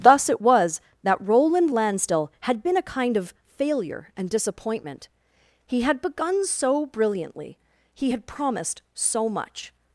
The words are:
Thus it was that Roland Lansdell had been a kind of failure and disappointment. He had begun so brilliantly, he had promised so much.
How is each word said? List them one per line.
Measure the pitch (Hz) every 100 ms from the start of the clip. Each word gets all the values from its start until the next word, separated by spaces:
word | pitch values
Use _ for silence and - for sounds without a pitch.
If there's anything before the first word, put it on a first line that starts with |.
Thus | 240 277 -
it | -
was | 220 247 175 160 _ _
that | 196 190
Roland | 196 233 311 349 339
Lansdell | 233 214 196 - 165 151 _
had | - 233
been | 349 359
a |
kind | - 269 247 214
of | 180 _ _ _
failure | 285 285 170 - 156 -
and | 185
disappointment. | 214 208 - 220 220 151 135 - _ _ _ _ _ _
He | 247
had | 247 277
begun | 359 294 330 392 381
so | - 262 294 294
brilliantly, | 220 214 196 156 - 147 170 _ _ _
he | - 269
had | 240 -
promised | - 285 220 165 - _
so | - - 226 220
much. | 190 - - - _ _